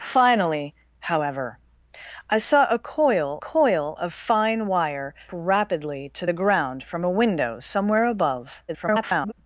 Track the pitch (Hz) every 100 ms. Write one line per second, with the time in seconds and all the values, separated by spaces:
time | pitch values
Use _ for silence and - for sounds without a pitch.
0 | - 262 247 233 175 151 147 _ _ _
1 | - 165 143 135 123 110 _ _ _ -
2 | - - - 220 - 285 269 240 - -
3 | 302 196 143 147 - 320 277 170 147 -
4 | 170 - - 220 220 226 208 185 156 139
5 | 139 - - 180 170 196 208 165 147 139
6 | 139 - 175 170 196 190 139 131 - 170
7 | 180 185 233 165 120 110 - 202 202 214
8 | 240 214 156 127 123 - - 160 175 214
9 | - 170 170 -